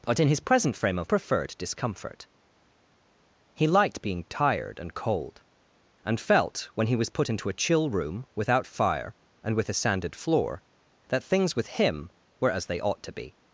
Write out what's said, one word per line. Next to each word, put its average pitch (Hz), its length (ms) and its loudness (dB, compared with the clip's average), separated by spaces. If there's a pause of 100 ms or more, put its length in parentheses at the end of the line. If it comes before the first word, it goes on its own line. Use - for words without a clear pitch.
But 117 160 0
in 151 80 6
his 139 120 4
present 233 360 2
frame 92 240 0
of 85 120 -4
preferred 101 520 0
discomfort. - 680 -8 (1300)
He 156 120 2
liked 190 340 2
being 87 280 -4
tired 82 500 -2
and 85 160 -10
cold, - 480 -4 (600)
and 113 140 0
felt, - 560 2
when 113 120 0
he 120 100 2
was 113 120 0
put - 200 -2
into 107 200 -2
a 98 40 -2
chill 160 380 2
room, 92 440 -2
without 123 320 0
fire, 82 480 0 (300)
and 107 120 0
with 107 140 0
a - 40 -4
sanded 95 420 -2
floor, 80 460 0 (480)
that 127 140 0
things 190 320 2
with 120 120 -2
him 90 420 0 (300)
were 127 120 2
as 90 160 -4
they 87 120 -4
ought - 240 -2
to - 80 -12
be. - 240 -12 (180)